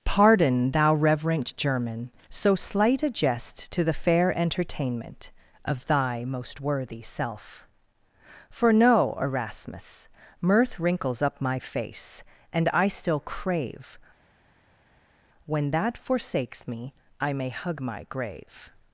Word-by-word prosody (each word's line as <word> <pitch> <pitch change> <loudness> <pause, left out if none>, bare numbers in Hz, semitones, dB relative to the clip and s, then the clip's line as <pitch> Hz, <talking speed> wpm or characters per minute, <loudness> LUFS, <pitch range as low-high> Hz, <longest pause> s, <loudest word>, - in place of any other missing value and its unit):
Pardon, 170 - +6
thou 155 +1 +5
reverent 155 -2 +1
German, 120 -3 -2 0.2
So 200 -1 +3
slight 215 +9 +2
a 300 - +3
jest 130 - -2
to 175 - +2
the 160 -1 +1
fair 175 +4 +3
entertainment 155 -8 -3 0.3
Of 130 -3 -4
thy 130 -6 +1
most 125 +2 -7
worthy 135 -5 -4
self; 110 - -7 0.8
for 235 -1 +3
know, 230 0 +6
Erasmus, 130 -5 -4 0.3
Mirth 215 +7 +3
wrinkles 165 -8 -1
up 140 -1 -1
my 130 -1 0
face, - - -6 0.3
and 165 0 +2
I 175 +2 +4
still 175 -5 0
crave, 160 -2 -5 1.5
When 150 -2 -1
that 220 +10 0
forsakes 235 - -2
me 120 +2 -9 0.3
I 145 0 -1
may 130 -2 -3
hug 155 +4 -6
my 120 -5 -6
grave. 125 -7 -9
150 Hz, 120 wpm, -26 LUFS, 130-180 Hz, 1.5 s, Pardon